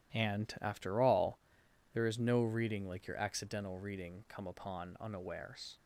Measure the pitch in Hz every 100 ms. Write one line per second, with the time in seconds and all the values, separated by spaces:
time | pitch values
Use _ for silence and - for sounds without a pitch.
0 | _ 113 110 101 107 - 104 101 92 104
1 | 131 95 90 - _ - _ _ _ 117
2 | 113 110 120 120 117 113 113 104 95 92
3 | - - 104 - 101 104 98 92 101 95
4 | 87 92 - - 95 - 98 90 90 -
5 | 113 98 87 85 - - - -